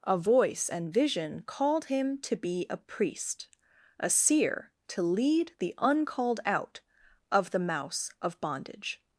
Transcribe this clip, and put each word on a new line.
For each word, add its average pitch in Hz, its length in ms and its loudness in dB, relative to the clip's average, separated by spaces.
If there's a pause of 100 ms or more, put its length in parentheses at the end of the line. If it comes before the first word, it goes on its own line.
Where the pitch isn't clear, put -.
A 190 140 2
voice 202 500 4
and 170 240 -4
vision 165 520 0
called 302 420 -2
him 269 340 -2
to - 160 -2
be 175 340 -4
a - 80 -4
priest, - 720 -6 (520)
a - 100 -2
seer - 640 2 (160)
to - 160 -4
lead 269 560 2
the - 180 -2
uncalled 254 680 0
out - 380 -2 (500)
of 196 200 4
the 226 80 2
mouse 160 520 -2 (100)
of 175 180 -4
bondage. - 600 -8 (160)